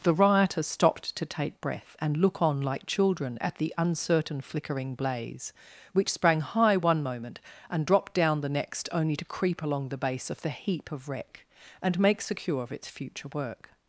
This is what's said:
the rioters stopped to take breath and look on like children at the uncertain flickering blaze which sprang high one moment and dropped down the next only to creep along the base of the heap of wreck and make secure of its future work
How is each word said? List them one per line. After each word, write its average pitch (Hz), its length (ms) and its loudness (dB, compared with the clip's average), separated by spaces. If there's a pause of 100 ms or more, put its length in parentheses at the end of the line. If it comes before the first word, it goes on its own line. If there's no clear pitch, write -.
the 165 120 4
rioters 196 500 4
stopped - 520 0
to 156 100 -6
take - 340 -6
breath - 360 -6
and 151 180 0
look 185 240 2
on 147 220 2
like 139 240 -4
children 165 560 0
at - 160 -4
the 156 180 -2
uncertain 165 640 0
flickering 135 540 -6
blaze 123 580 -6 (400)
which 190 160 2
sprang 165 320 4
high 208 380 4
one 165 240 4
moment 120 380 -6 (300)
and 151 160 0
dropped - 280 4
down 156 260 4
the 139 80 -4
next - 460 -4
only 156 220 2
to - 100 -8
creep - 360 -2
along 143 280 -2
the 131 80 -6
base 131 320 -4
of - 100 -8
the 143 160 -4
heap - 340 -4
of 139 200 -8
wreck - 340 -10 (380)
and 180 180 0
make 208 220 4
secure 151 400 -4
of 120 100 -8
its - 160 -12
future - 460 -12
work 131 380 -8 (160)